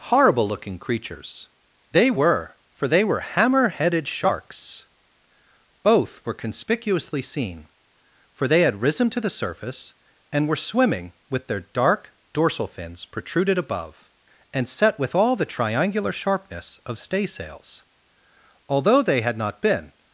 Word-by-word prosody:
Horrible 255 Hz, -, +5 dB
looking 100 Hz, -2 st, -7 dB
creatures 115 Hz, +5 st, -6 dB, 0.4 s
they -, -, +6 dB
were: -, -, +2 dB
for -, -, -3 dB
they 175 Hz, +6 st, +5 dB
were 215 Hz, -, 0 dB
hammer 245 Hz, +6 st, +4 dB
headed 165 Hz, -3 st, 0 dB
sharks! -, -, -2 dB, 1.0 s
Both -, -, +3 dB
were -, -, -3 dB
conspicuously 185 Hz, -, -2 dB
seen: 95 Hz, -, -5 dB, 0.6 s
for -, -, -2 dB
they 165 Hz, +3 st, +6 dB
had 100 Hz, -11 st, +2 dB
risen 155 Hz, -, +2 dB
to 245 Hz, -, -2 dB
the 215 Hz, -, -1 dB
surface, 180 Hz, -, -5 dB, 0.4 s
and 145 Hz, +1 st, +1 dB
were 155 Hz, -, +1 dB
swimming 215 Hz, -, +1 dB, 0.2 s
with 130 Hz, -2 st, -4 dB
their 100 Hz, -, -3 dB
dark -, -, 0 dB, 0.2 s
dorsal -, -, +1 dB
fins 85 Hz, 0 st, -12 dB
protruded 170 Hz, -, -1 dB
above, 180 Hz, -, -6 dB, 0.4 s
and 130 Hz, -2 st, -1 dB
set 210 Hz, +10 st, +3 dB
with 135 Hz, 0 st, -3 dB
all 225 Hz, +8 st, +4 dB
the -, -, -1 dB
triangular 160 Hz, -, 0 dB
sharpness 195 Hz, -1 st, -4 dB
of 120 Hz, -3 st, -7 dB
staysails. 185 Hz, -, -5 dB, 0.9 s
Although 205 Hz, -, +5 dB
they 135 Hz, -, +2 dB
had 120 Hz, 0 st, -1 dB
not 105 Hz, -2 st, -4 dB
been -, -, +1 dB
155 Hz, 135 wpm, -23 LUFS, -, 1.0 s, they